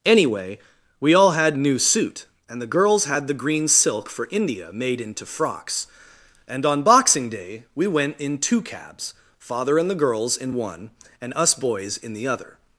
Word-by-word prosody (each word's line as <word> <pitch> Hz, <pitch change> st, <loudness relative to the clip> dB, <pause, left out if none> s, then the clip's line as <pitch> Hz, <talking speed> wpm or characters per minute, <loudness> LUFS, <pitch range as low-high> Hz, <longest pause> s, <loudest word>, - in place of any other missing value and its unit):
Anyway 105 Hz, -, +3 dB, 0.4 s
we 150 Hz, +5 st, +4 dB
all 195 Hz, 0 st, +7 dB
had 155 Hz, -3 st, +1 dB
new 135 Hz, -2 st, 0 dB
suit, -, -, +2 dB, 0.2 s
and 120 Hz, +1 st, -11 dB
the 120 Hz, -, -9 dB
girls 200 Hz, -, +3 dB
had 140 Hz, -1 st, -3 dB
the 145 Hz, -, -2 dB
green 155 Hz, +4 st, -2 dB
silk 150 Hz, -, +4 dB
for -, -, -8 dB
India 205 Hz, +1 st, -4 dB
made 125 Hz, +2 st, -4 dB
into 110 Hz, -2 st, -11 dB
frocks, -, -, -5 dB, 0.6 s
and 130 Hz, +5 st, -6 dB
on 145 Hz, -1 st, +1 dB
Boxing 225 Hz, -, +6 dB
Day 110 Hz, +1 st, -13 dB
we -, -, -1 dB
went 150 Hz, -5 st, -1 dB
in 145 Hz, 0 st, -5 dB
two 230 Hz, -, 0 dB
cabs -, -, -12 dB, 0.2 s
Father 130 Hz, +6 st, -1 dB
and 170 Hz, +3 st, -1 dB
the 200 Hz, -, -2 dB
girls 120 Hz, -7 st, -1 dB
in 130 Hz, -1 st, -8 dB
one, 110 Hz, -3 st, -8 dB, 0.3 s
and 120 Hz, +1 st, -10 dB
us 165 Hz, +2 st, +4 dB
boys 105 Hz, -9 st, -5 dB
in 115 Hz, -, -13 dB
the 110 Hz, +5 st, -8 dB
other. -, -, -6 dB
140 Hz, 185 wpm, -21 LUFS, 120-160 Hz, 0.6 s, all